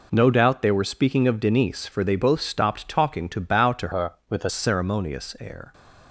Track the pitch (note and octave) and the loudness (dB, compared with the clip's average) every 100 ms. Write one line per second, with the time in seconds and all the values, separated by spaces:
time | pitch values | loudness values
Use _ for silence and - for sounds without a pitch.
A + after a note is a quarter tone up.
0 | _ A2 B2 A#2+ A#2+ C3 G#2 G2 G2 - | _ 4 4 6 2 2 0 0 -2 0
1 | C3+ C#3 B2+ A2+ A2 A#2 G2+ - - - | 0 2 2 2 2 2 0 -4 -8 -4
2 | G2 F#2+ B2 D#3 - - G#2+ - - - | 0 2 2 0 -2 -2 -2 -2 -6 -2
3 | D#3 F#2+ E2+ - F2 G#2 B2 B2 F2 F#2 | -2 -2 -6 -6 0 2 2 0 -4 -4
4 | F2 _ _ G#2 F#2+ - - F#2+ F2+ G#2 | -4 _ _ -4 -4 -4 -2 0 0 -2
5 | E2+ C2+ - - - - - - - - | -4 -8 -12 -14 -16 -16 -18 -20 -20 -20
6 | - | -20